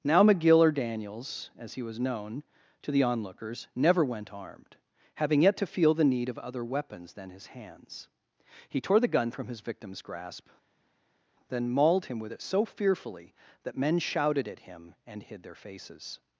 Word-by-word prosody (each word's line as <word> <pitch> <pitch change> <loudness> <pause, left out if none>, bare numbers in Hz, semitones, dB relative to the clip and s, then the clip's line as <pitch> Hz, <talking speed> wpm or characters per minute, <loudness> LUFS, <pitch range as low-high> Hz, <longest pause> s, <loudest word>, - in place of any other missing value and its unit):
Now 165 +7 +7
McGill 165 -6 +7
or 165 -1 +7
Daniels, 115 -3 -6
as 115 - -13
he 130 - -6
was 115 0 -9
known 120 0 -4 0.4
to - - -6
the 140 -1 +4
onlookers 115 -2 -4
never 165 +6 +4
went 110 -6 -6
armed, 100 -1 -15 0.4
having 150 0 +2
yet 195 +2 +6
to 200 - -2
feel 160 -3 +4
the 160 0 +1
need 125 -4 +2
of 125 - -6
other 125 -1 -7
weapons 120 -10 -7
than 95 -2 -13
his 95 +1 -16
hands. - - -15 0.6
He 135 - -2
tore 205 - +4
the 245 - +3
gun 120 - +1
from - - -9
his 120 -3 -9
victim's 110 -4 -10
grasp, - - -12 1.0
then 120 -1 -3
mauled 160 +8 +4
him 125 -3 -7
with 110 0 -9
it 115 - -11
so 200 +4 0
fearfully 190 - -3 0.3
that - - -9
men 150 +6 +2
shouted 145 -4 0
at - - -11
him 85 0 -18
and 105 -3 -12
hid 100 -4 -16
their - - -15
faces. 95 -2 -14
125 Hz, 185 wpm, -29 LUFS, 110-155 Hz, 1.0 s, Now